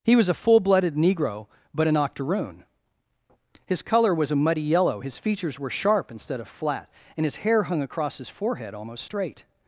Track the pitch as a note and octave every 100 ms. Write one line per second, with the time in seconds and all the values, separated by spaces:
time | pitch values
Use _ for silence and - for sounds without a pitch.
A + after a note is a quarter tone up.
0 | - A#3+ F3+ E3+ - A3+ F#3+ F#3+ F3+ D3
1 | E3+ F3+ C3 G#2 G#2+ _ _ C#3+ D#3+ D3+
2 | C#3+ - C#3 G3+ A2+ E2 - _ _ _
3 | _ _ _ _ _ - _ F3+ - A#3
4 | A3+ E3 D3 D3 D3+ D#3+ D3+ E3 F3 G#2
5 | B2+ - G#3+ G#3 E3 C3 C3 - G3+ G#3+
6 | - A2+ - B2+ A2 - D3+ B2+ - _
7 | - - D#3 - G#3+ A3+ D3 E3+ C#3 -
8 | D3 - B2+ - G#3+ F3 G#2+ G#2 A2 A#2
9 | - G#3 F3 - - _